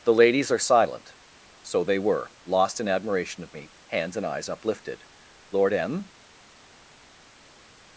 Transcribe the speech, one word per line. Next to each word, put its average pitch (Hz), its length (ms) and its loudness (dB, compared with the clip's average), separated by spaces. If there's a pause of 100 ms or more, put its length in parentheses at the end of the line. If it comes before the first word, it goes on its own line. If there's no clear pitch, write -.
The 117 120 4
Ladies 120 340 6
are 123 80 2
silent. 101 580 0 (460)
So - 220 -2
they 98 160 0
were; 87 340 -2 (100)
lost 92 360 0
in 110 80 -4
admiration 95 560 -4
of 82 100 -18
me, 73 160 -16 (180)
hands 90 300 -4
and 98 80 -4
eyes 78 240 -6
uplifted. 92 540 -6 (480)
Lord 98 220 2
M. 120 380 -4 (1900)